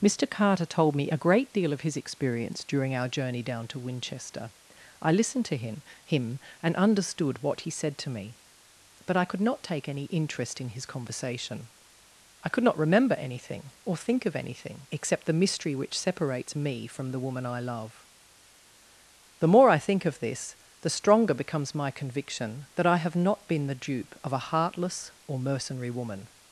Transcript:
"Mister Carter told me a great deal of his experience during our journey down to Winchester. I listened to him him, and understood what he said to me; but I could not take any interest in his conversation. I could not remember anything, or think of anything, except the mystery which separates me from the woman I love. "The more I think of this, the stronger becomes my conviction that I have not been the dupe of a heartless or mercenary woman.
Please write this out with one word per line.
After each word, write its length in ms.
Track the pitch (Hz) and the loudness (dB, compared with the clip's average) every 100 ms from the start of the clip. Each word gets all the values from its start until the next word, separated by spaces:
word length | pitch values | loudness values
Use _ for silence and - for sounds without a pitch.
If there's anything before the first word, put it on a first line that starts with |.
"Mister 240 | 202 - | 4 4
Carter 400 | 277 - 202 185 | -2 4 4 4
told 300 | 165 - 160 | 2 4 4
me 160 | 143 143 | 4 0
a 60 | |
great 360 | 156 170 202 277 | 2 4 4 4
deal 220 | 202 170 | 0 0
of 80 | 143 | 0
his 160 | 160 143 | -2 -4
experience 680 | - - 135 117 117 - | -8 -2 0 0 -4 -6
during 320 | - 139 135 | -2 0 0
our 140 | 127 127 | 0 -2
journey 340 | 147 127 123 | -2 -2 -4
down 240 | 120 117 117 | -4 -6 -8
to 120 | 131 | -8
Winchester. 720 | 123 123 - 131 - - 117 - - - - - | -8 -8 -8 -10 -10 -12 -12 -16 -20 -20 -20 -2
I 100 | 160 | 2
listened 340 | 180 226 254 - | 4 4 0 -2
to 100 | 135 | -4
him 260 | 113 127 - - | -4 -8 -14 -20
him, 340 | - 147 117 131 - - | 0 0 0 -6 -12 -4
and 140 | 165 - | -2 4
understood 680 | 202 202 180 - 151 117 | 4 4 0 0 -2 0
what 180 | 143 - | -2 -2
he 100 | 165 | -6
said 260 | - 156 143 | -4 -4 -4
to 120 | - | -8
me; 280 | 113 101 120 - - - - - - | -8 -10 -16 -20 -20 -20 -20 -20 -14
but 120 | - 185 | 0 0
I 80 | |
could 160 | 180 185 | 2 0
not 200 | 220 269 | 0 -2
take 280 | - 156 - | -4 -6 -4
any 160 | 139 | -8
interest 560 | 143 165 151 - 120 - | -4 -2 -2 -2 -6 -6
in 80 | 127 | -8
his 160 | 117 | -8
conversation. 800 | - 131 117 - 131 123 - 117 120 - - - - - - - | -10 -10 -8 -6 -6 -6 -8 -10 -12 -20 -20 -20 -20 -20 -20 -8
I 40 | - | -2
could 140 | - | 2
not 140 | 247 - | 2 4
remember 380 | 156 196 262 | 4 6 4
anything, 580 | 156 135 123 - 135 143 - | 0 -2 -10 -8 -10 -10 -12
or 140 | - 165 | -6 -4
think 280 | - 247 | 0 0
of 120 | 220 143 | 0 -2
anything, 500 | 123 127 - - 135 | -6 -10 -12 -14 -10
except 380 | 151 - 175 - | -8 -2 0 2
the 60 | |
mystery 420 | 160 185 - 165 | 2 2 0 -4
which 240 | 135 - - | -4 -4 -4
separates 560 | - 180 147 127 - | -4 -2 -2 -2 -6
me 320 | 147 143 120 113 | -4 -4 -4 -8
from 240 | - 131 | -8 -6
the 80 | 131 | -4
woman 260 | 131 127 | -4 -4
I 140 | 123 123 | -6 -6
love. 480 | 123 117 110 - - - - - - - - - - - - _ - - | -4 -6 -8 -14 -20 -20 -20 -20 -20 -20 -20 -20 -20 -20 -20 _ -20 0
"The 100 | 165 | 6
more 180 | 214 254 | 8 8
I 100 | 156 | 6
think 260 | - 196 | 2 0
of 160 | 170 - | 0 -2
this, 340 | 113 120 - - - - | -6 -6 -10 -16 -20 -6
the 80 | 156 | -4
stronger 440 | - - 214 220 | 0 6 8 6
becomes 400 | 143 143 156 139 | 2 0 -2 -2
my 160 | 151 139 | -2 -4
conviction 760 | - 139 131 - - 113 120 143 - | -4 -6 -6 -6 -6 -6 -6 -6 2
that 100 | 170 | 4
I 120 | 175 | 4
have 180 | 165 175 | 2 2
not 320 | 180 214 - | 2 0 0
been 180 | 160 139 | 0 0
the 80 | |
dupe 420 | 135 - 131 - - | -4 -4 -4 -4 -8
of 100 | 135 | -4
a 220 | 127 - | -4 0
heartless 560 | 160 170 - 180 - - - - | 0 0 0 -4 -4 -12 -16 -6
or 140 | 135 | -4
mercenary 500 | 131 139 - 131 123 | -2 -2 -4 -6 -6
woman. 380 | 120 120 98 101 - - | -6 -6 -8 -12 -20 -20